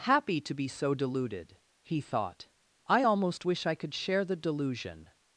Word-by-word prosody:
"Happy 260 Hz, -, +4 dB
to 155 Hz, -, -6 dB
be 140 Hz, -1 st, -2 dB
so 140 Hz, +2 st, 0 dB
deluded!" 130 Hz, -7 st, -3 dB, 0.3 s
he 155 Hz, -3 st, -2 dB
thought. -, -, -4 dB, 0.4 s
"I 230 Hz, +7 st, +6 dB
almost 200 Hz, -7 st, +3 dB
wish 180 Hz, -1 st, 0 dB
I 160 Hz, -, +3 dB
could 155 Hz, -2 st, -7 dB
share 195 Hz, +1 st, +1 dB
the 190 Hz, 0 st, -2 dB
delusion!" 130 Hz, -, -4 dB
155 Hz, 170 wpm, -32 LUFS, 135-190 Hz, 0.4 s, I